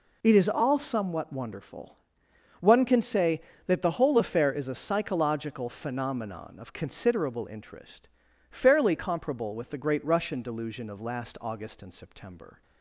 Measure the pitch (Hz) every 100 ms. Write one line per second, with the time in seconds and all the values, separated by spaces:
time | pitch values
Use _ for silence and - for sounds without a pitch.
0 | _ _ 220 214 180 - 247 190 - 226
1 | 190 165 - 131 120 98 - 76 - _
2 | _ _ _ _ _ _ 185 240 247 247
3 | - 202 170 160 - - - 180 175 165
4 | 269 254 190 175 143 127 131 127 - 208
5 | 202 180 151 151 151 - 120 - 147 127
6 | 131 127 107 87 - 87 117 - 147 -
7 | 240 233 147 120 107 107 - - - -
8 | _ _ _ _ _ - 254 302 233 156
9 | - 170 - 123 110 107 123 139 143 151
10 | 147 170 - 139 120 113 113 107 110 101
11 | 113 120 113 - 117 110 107 - 92 -
12 | 87 - 98 87 - - _ _